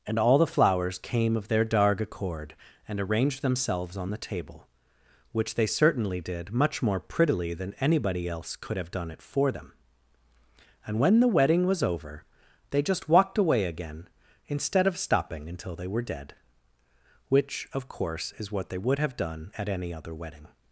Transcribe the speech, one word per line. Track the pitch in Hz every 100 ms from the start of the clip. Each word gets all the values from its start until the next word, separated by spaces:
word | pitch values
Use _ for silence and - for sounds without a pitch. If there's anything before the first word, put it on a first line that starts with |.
| -
And | 117
all | 113 143
the | 160
flowers | - 110 92 90 92
came | - 120 113 113
of | 101
their | 110
darg | 113 110 101 98
accord | 107 - 95 80 76 - - _ -
and | 101
arranged | 98 107 135 135
themselves | 131 127 - 90 90 95
on | 92
the | 107
table, | - 92 76 78 - _ _ _ _ _ _
which | 110 110 -
they | 107
certainly | - 156 135 104 90
did | 85 87 85
much | 117 147 -
more | 117 92
prettily | - - 165 95 85
than | 82 95 -
anybody | 143 156 104 90 87
else | 82 - -
could | - 98
have | 87
done | 92 82
it | 80
for | - 135 139
them; | 85 73 _ _ _ _ _ _ _ _ _ - _ -
and | 110
when | 147 226
the | 247
wedding | 185 139 170 180
was | 185
over | 117 85 78 76 _ _ _ _ _
they | 143
just | 147 185 -
walked | 170 190 -
away | 180 123 92
again | 82 82 78 90 _ _ _ _
instead | 147 - 185 185
of | 170
stopping | - 92 - 80 78
until | 87 - 85
they | 92
were | 110
dead, | 120 73 69 - _ _ _ _ _ _ _ _ _
which | 135 135 - -
of | 139 131
course | - 87 82 - -
is | 98
what | 101 90
they | 95
would | 110 139
have | 151 123
done | 85 80 85 -
at | 101
any | 92 87
other | 82 82
wedding. | 80 82 76 76 _ _